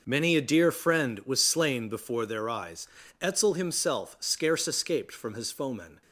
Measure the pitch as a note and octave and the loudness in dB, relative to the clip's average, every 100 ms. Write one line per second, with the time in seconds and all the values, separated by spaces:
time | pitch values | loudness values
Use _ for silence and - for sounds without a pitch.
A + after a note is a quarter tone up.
0 | - C#3 E3 D#3+ B2 D#3 E3+ - E3 E3 | 0 2 4 4 4 4 4 4 2 2
1 | C3 G#2 B2+ C3 - E3 D#3+ B2+ A2 G#2+ | 0 -4 -2 0 2 2 2 0 -4 -6
2 | - A#2 A2 A2 A2 A2+ F2 E2+ - - | -4 -4 -2 -4 -4 -4 -8 -12 -16 -18
3 | - _ F3 F#3+ G#3 E3+ F3+ D#3 F3 B2 | -20 _ -2 2 2 2 -2 0 0 -2
4 | F#2 - - - D#3 D#3+ - - - D#3 | -4 -8 -4 0 2 2 0 -2 0 -2
5 | - - A#2 G#2+ A2+ - C#3 A2+ E2 - | -2 -10 -8 -6 -8 -6 -6 -6 -10 -20
6 | _ | _